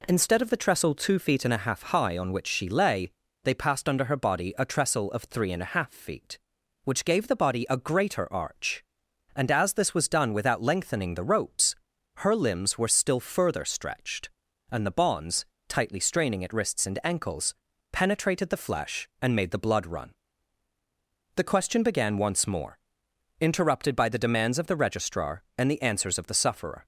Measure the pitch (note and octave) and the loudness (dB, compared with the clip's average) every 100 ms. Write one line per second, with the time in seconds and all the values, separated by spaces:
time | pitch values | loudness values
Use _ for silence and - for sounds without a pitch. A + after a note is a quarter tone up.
0 | - F3+ - A3+ B3 B3 - F3 E3 C#3+ | 4 2 4 2 2 0 2 4 2 2
1 | - G3 - C#3 B2 A2+ G#2 G2 - F3+ | 2 2 4 2 2 0 0 -4 0 0
2 | A2 F2 F#2 F#2 - - F#2 A#2 F#3+ G2+ | 2 0 -2 -4 -2 -4 -2 2 2 2
3 | F2+ _ _ _ C3+ B2+ D#3 C#3 - C3+ | -4 _ _ _ -2 0 0 0 0 0
4 | B2+ C#3+ G#2+ F2+ F2+ - C3 - C3+ A#2+ | 0 0 0 0 -4 -4 -2 0 0 0
5 | G2+ A#2 - A#2+ G2 F2 F2+ F3 C3+ - | -2 -6 -6 -2 -2 -2 -2 -4 -4 -10
6 | - D2+ _ - _ _ _ _ - C3+ | -12 -12 _ -20 _ _ _ _ -4 -2
7 | - F3 G#3+ C4 D3+ B2 A#2+ C3+ - F3 | 2 0 0 2 2 0 -2 -2 0 0
8 | G3+ - F2 F#2+ D#2 - - - _ _ | 0 -2 -4 -4 -6 -6 -6 -6 _ _
9 | _ _ _ - C3 D3 F#3+ - G3+ F3 | _ _ _ -4 2 2 2 2 0 0
10 | - D#3+ B2+ G#2 B2 A#2 A#2 E3 - A2 | 2 2 2 2 2 2 2 0 -2 -4
11 | F2+ E2+ G#2 G#3 B2 - - - _ _ | -2 -4 0 0 -2 0 0 0 _ _
12 | _ - G3 A3 C3 F2 G2 - A2+ - | _ -4 0 2 2 0 -2 -2 2 2
13 | - B2+ - - F3+ - D2 - D2+ - | 2 0 0 0 2 0 -4 -6 -6 -8
14 | - - - _ _ _ _ A#2+ G2+ B2 | -10 -10 -10 _ _ _ _ -2 0 2
15 | F3 F#2 D#2+ - - _ _ - A#2+ F#2+ | 2 2 -2 -4 -6 _ _ -2 -2 -2
16 | - E3+ D3 G2 F2+ A2 G2 - F#2+ G2 | 0 0 0 -2 -2 -2 0 -2 -2 -2
17 | E3 E3+ - D2+ - - _ _ _ - | -2 -2 -4 -4 -4 -6 _ _ _ 0
18 | F#3+ G#3 G3+ F3+ F#3 F3+ - E2 D2 - | 0 2 0 0 -2 -4 -2 -4 -4 -8
19 | - _ C3 A2+ F2+ F#2+ A2 G#2+ E2+ D#2+ | -10 _ 0 2 0 -2 2 0 0 -10
20 | B1 _ _ _ _ _ _ _ _ _ | -10 _ _ _ _ _ _ _ _ _
21 | _ _ _ - - G3 - A#3 A3+ D#3+ | _ _ _ -4 2 0 2 2 2 2
22 | G#2+ G2+ G#2 F#2+ - F#2 A#1+ - _ _ | 2 2 2 2 0 -2 -4 -14 _ _
23 | _ _ _ _ D#3+ D#3+ D#3+ C3 D3 B2 | _ _ _ _ 0 4 2 2 0 2
24 | A2+ A2+ A#2 A#2 A2+ B2+ E3 E3 A2+ F#2 | 0 2 2 2 2 0 -2 0 0 0
25 | - G2 D2 D#2 _ - C3 D3+ B2+ G2+ | -4 -4 -4 -6 _ -2 0 2 0 0
26 | F#2+ F#2 F2+ - C3 - E2 - | -2 -2 -2 0 0 -2 -10 -10